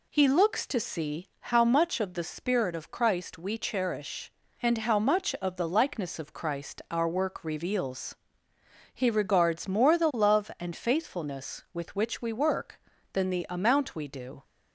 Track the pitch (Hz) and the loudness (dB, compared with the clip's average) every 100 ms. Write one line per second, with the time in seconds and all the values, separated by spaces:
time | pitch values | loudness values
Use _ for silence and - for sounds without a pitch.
0 | _ - 277 285 427 - - 240 - - | _ 2 4 6 4 2 -4 -4 -2 -4
1 | 151 151 - _ - 240 233 262 339 - | -4 -4 -10 _ 0 4 6 4 2 0
2 | 190 175 165 - - 247 202 165 - - | -4 -4 -6 -6 0 0 0 -4 -10 0
3 | 233 180 - - 185 220 - 196 185 139 | 2 2 -4 -8 -6 -4 -4 -2 -2 -4
4 | 139 - - _ _ _ 240 226 220 208 | -8 -12 -14 _ _ _ 0 0 2 2
5 | 220 359 - - 190 180 165 190 277 - | 4 2 0 -4 -4 -2 0 2 2 0
6 | 180 - 147 - 165 143 143 - - 170 | -6 -6 -10 -6 -4 -4 -6 -14 -6 -2
7 | 165 175 190 185 160 151 175 202 135 127 | 0 0 -2 -4 -6 -4 -2 -2 -2 -6
8 | - - _ _ _ _ _ - - - | -12 -16 _ _ _ _ _ -20 -20 0
9 | 247 214 196 190 170 165 - 196 269 330 | 2 2 2 4 4 0 -2 4 4 4
10 | 320 247 208 214 202 - 175 - 233 302 | 2 4 4 4 2 -8 -8 -4 0 0
11 | - 180 147 139 - - _ 170 170 190 | -2 -6 -4 -6 -10 -14 _ -8 -4 -2
12 | 226 - 233 220 302 147 - - _ _ | -2 -2 -4 0 0 0 -4 -18 _ _
13 | _ 190 185 180 - 175 208 285 269 160 | _ -2 0 -2 -2 0 2 2 0 -6
14 | 143 135 123 131 _ _ _ | -8 -8 -10 -14 _ _ _